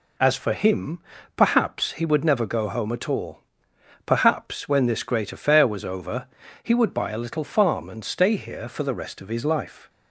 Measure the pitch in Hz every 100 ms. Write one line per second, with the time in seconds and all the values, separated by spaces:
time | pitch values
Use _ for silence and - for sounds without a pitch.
0 | _ _ 131 - 127 98 214 120 101 175
1 | _ - - - 208 - - - - -
2 | 160 151 160 139 113 117 107 117 107 120
3 | - 127 85 - _ _ _ _ _ _
4 | - 127 226 - _ - - 143 123 113
5 | - 117 104 98 - 156 131 104 95 95
6 | 85 113 - _ - - - 240 220 -
7 | 98 110 120 - 151 - 190 98 85 110
8 | - - 190 208 107 78 117 - 143 101
9 | 80 - 95 117 143 156 87 - - _
10 | _